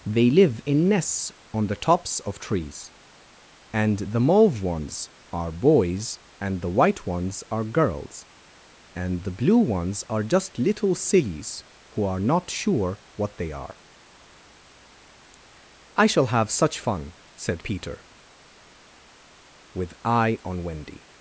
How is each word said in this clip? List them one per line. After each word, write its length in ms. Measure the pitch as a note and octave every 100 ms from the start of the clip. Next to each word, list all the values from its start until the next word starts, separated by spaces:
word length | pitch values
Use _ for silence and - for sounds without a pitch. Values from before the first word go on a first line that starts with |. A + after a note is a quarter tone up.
They 260 | - A2 B2
live 300 | D#3 F3+ A2+
in 240 | - C#3+ F3+
nests 420 | G#3 - - - - -
on 140 | A2 G2+
the 80 |
tops 440 | G2+ - F3 - -
of 180 | - -
trees; 520 | - G2 D2+ - - - - - - - - - -
and 280 | A2 G#2+ G#2
the 200 | G2 A2+
mauve 440 | B2+ G3 A3 A#2
ones 480 | F#2 E2 D2 - - - -
are 200 | E2+ E2+
boys 680 | E2 B2+ D3+ F2 F#2 A#2 - - -
and 220 | G2 F#2+
the 100 | F2+
white 340 | F#2+ F3 G#3
ones 380 | - F2 F#2 F#2 -
are 240 | A2 A2
girls, 500 | C#3+ C#3 D2 - - - - - - - - -
and 260 | F2 F2+ F2+
the 160 | F#2+ F#2+
blue 220 | C3 A#3
ones 440 | F3+ F#2 F2 G2+ -
are 140 | A2
just 340 | G#2+ F3+ - -
little 380 | D3 - G3
sillies 720 | F3 - G3 A#2+ D2+ - - - - -
who 140 | -
are 160 | G2 F#2
not 300 | G#2 E3+ -
sure 500 | - - D3+ F#2 G2 -
what 220 | - G#2 -
they 140 | E2
are." 280 | C#2 C2 - - - - - - - - - - - - - - - - - - - - - -
"I 120 | - G#3+
shall 220 | - A#2
have 200 | A#2+ A2
such 300 | - D#3 -
fun," 340 | - F#2 C#2+ - -
said 280 | - - F2+
Peter, 420 | - F#2+ - D2 - - - - - - - - - - - - - - - - -
with 200 | F#2 F2 -
eye 340 | A2+ A#2 A2+ A2+
on 180 | F#2 F2+
Wendy. 460 | E2+ D#2+ C#2+ - - -